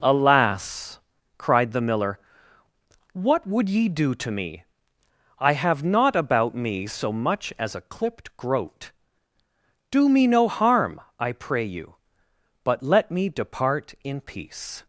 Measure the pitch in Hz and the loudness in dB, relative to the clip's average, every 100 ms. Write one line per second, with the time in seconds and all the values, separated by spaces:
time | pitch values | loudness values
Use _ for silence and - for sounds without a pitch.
0 | 131 139 139 139 113 95 - - - - | 4 4 6 6 4 0 -10 -14 -16 -18
1 | _ _ _ _ - 123 123 120 117 110 | _ _ _ _ 2 2 4 0 0 -2
2 | 101 98 _ _ _ _ _ _ _ _ | -2 -6 _ _ _ _ _ _ _ _
3 | _ 185 202 320 202 214 196 202 226 156 | _ -4 0 0 0 -2 0 0 0 0
4 | 147 120 123 101 87 82 _ _ _ _ | -2 -2 -4 -4 -6 -10 _ _ _ _
5 | _ _ _ _ 135 147 175 147 160 208 | _ _ _ _ 0 2 0 0 0 2
6 | 269 190 147 120 117 120 117 95 101 - | 2 0 0 2 0 -2 -4 -4 -6 -6
7 | 110 110 135 202 - - 110 107 _ - | -4 -2 -2 -4 -8 -8 -8 -8 _ -8
8 | 226 226 - - 123 131 87 _ - _ | -8 -8 -20 -10 -4 -2 -4 _ -20 _
9 | _ _ _ _ _ _ _ _ _ 269 | _ _ _ _ _ _ _ _ _ 2
10 | 285 269 254 240 233 - 220 247 107 76 | 4 6 6 4 2 2 2 4 0 -6
11 | - _ 123 123 - 127 110 87 78 _ | -20 _ -6 -6 -4 -2 -2 -6 -12 _
12 | _ _ _ _ _ _ - 120 135 202 | _ _ _ _ _ _ -2 -2 2 2
13 | - 180 196 143 104 - 131 143 - - | 2 -4 -4 -4 -8 -4 -2 -2 -8 -14
14 | 139 139 - 98 - - - - | -10 -10 -10 -14 -14 -14 -16 -16